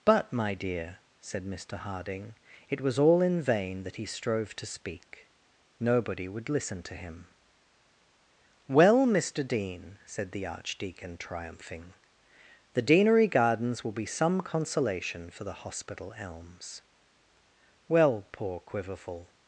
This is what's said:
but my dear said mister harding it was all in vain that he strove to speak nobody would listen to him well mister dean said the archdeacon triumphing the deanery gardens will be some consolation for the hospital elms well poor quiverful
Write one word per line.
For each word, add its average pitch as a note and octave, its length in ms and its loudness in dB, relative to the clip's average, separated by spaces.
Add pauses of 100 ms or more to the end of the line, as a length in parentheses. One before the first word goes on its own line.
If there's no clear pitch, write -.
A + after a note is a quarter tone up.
but G#3+ 300 4
my G#2+ 220 0
dear F2 420 -6 (220)
said F#2+ 260 -8
mister G2 320 -8
harding G2 560 -8 (360)
it C#3+ 120 -2
was C3 160 0
all E3 240 8
in F3+ 200 2
vain F#2+ 420 0
that F#2 140 -10
he G#2+ 100 -8
strove A2 500 -4
to - 80 -10
speak - 680 -14 (480)
nobody A2+ 480 0
would A2+ 220 -10
listen A#2 360 -4
to F2+ 120 -12
him F2 320 -14 (1400)
well F#3+ 380 8
mister F3+ 400 0
dean F#2+ 640 -4
said F#2+ 260 -8
the G2 140 -6
archdeacon F2 720 -10
triumphing E2+ 760 -12 (800)
the B2 100 2
deanery G#3 460 6
gardens A#2 560 2
will A2+ 80 -4
be G#2+ 140 -6
some F3 360 0
consolation G#2 920 -4
for - 120 -16
the G2 240 -10
hospital G2 500 -12
elms F2 640 -14 (1080)
well D3 420 4
poor F#2 300 -6
quiverful F2+ 720 -10 (160)